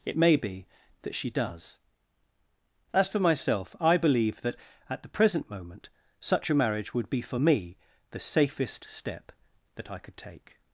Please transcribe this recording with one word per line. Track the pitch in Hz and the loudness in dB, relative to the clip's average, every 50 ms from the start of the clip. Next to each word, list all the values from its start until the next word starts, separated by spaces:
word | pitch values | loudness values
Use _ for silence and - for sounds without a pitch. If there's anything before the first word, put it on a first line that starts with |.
| _ | _
It | - - | -4 0
may | 160 165 170 160 | 4 6 6 6
be | 139 - 101 95 95 95 _ _ _ _ _ _ _ - | 4 2 -4 -8 -10 -14 _ _ _ _ _ _ _ -10
that | - - | -8 -6
she | - - 123 | -4 -6 -4
does. | - 139 120 92 87 82 - - - _ _ _ _ _ _ _ _ _ _ _ _ _ _ _ _ _ _ _ _ _ _ _ - | -2 -2 -4 -4 -6 -12 -16 -18 -20 _ _ _ _ _ _ _ _ _ _ _ _ _ _ _ _ _ _ _ _ _ _ _ 2
As | 190 185 - | 2 2 2
for | - 208 | 0 2
myself, | 190 170 156 139 - - 117 98 92 - - - | 2 2 2 2 2 0 0 0 -2 -8 -8 2
I | 165 160 175 | 4 4 4
believe | 175 170 156 131 120 110 107 104 - | 6 4 4 4 4 2 0 -2 -2
that | - 120 - - - - - _ _ - | -6 -6 -6 -6 -18 -20 -20 _ _ -10
at | 131 - - | -10 -10 -8
the | - | -12
present | - - 220 208 - - - _ | 0 2 2 4 4 0 -4 _
moment | 104 95 87 87 87 - - - _ _ _ _ _ _ | -10 -10 -10 -12 -14 -18 -20 -20 _ _ _ _ _ _
such | - - 190 - - - | -2 -2 -2 -2 0 0
a | 151 | 2
marriage | 143 127 110 107 107 104 - - | 2 4 2 0 -2 -4 -4 -4
would | 120 110 - | -4 -2 -2
be | - 123 | -4 -4
for | 117 - 135 123 | -4 -4 -2 2
me | 139 165 151 107 90 87 85 _ _ _ _ _ _ _ | 4 4 4 4 0 -8 -14 _ _ _ _ _ _ _
the | - 98 | -10 -8
safest | - - - 156 147 139 - - 135 113 - - - - | -8 0 2 2 2 2 2 -4 -4 -4 -4 -12 -12 -12
step | - - - - 87 - _ - - _ _ _ _ _ _ _ _ | -14 -8 -8 -8 -8 -8 _ -20 -20 _ _ _ _ _ _ _ _
that | - - - | -14 -12 -10
I | 101 90 | -12 -12
could | - - - | -12 -16 -18
take." | - - 90 87 - _ - _ _ _ _ | -16 -16 -16 -18 -18 _ -20 _ _ _ _